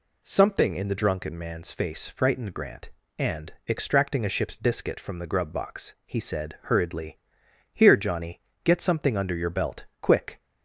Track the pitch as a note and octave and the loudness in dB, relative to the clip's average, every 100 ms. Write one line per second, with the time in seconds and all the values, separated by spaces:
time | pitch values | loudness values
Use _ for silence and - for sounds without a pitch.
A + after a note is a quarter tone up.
0 | _ _ - - G3+ - A#2 E2 G2+ G2 | _ _ -2 4 4 4 0 0 -2 2
1 | G#2 F#2 E2 E2+ E2 E2 - - F2 D#2+ | 2 0 -4 -8 -8 -8 -12 -6 -6 -6
2 | - - C3 B2 A2 E2 C#2 A1+ - - | -14 -2 -2 0 -6 -8 -10 -12 -16 -18
3 | _ - C3 D#2+ D#2 - - A2+ - C#3+ | _ -6 -4 -4 -10 -14 -6 -6 2 2
4 | C#3+ C3+ G#2 - A2 - B2 - - - | 2 -2 -2 -2 -4 0 0 0 -6 -8
5 | - F2 E2+ F#2 D#2+ E2 - - - _ | -8 -8 -2 -2 -2 -6 -8 -12 -14 _
6 | _ A#2+ - D#2+ D#2 - - A2 F2 E2 | _ -4 -4 -4 -6 -12 0 0 2 -4
7 | D#2+ - _ _ _ _ _ - A3 A#2+ | -10 -14 _ _ _ _ _ 6 8 8
8 | G2+ E2+ E2+ - _ _ - F3 - D#3 | 2 -4 -6 -12 _ _ 2 2 2 0
9 | C#3+ G#2+ F#2 E2+ E2+ F#2 D#2 - - _ | 0 0 0 0 -2 0 -4 -4 -18 _
10 | - D#3+ - - _ _ | 2 2 2 -20 _ _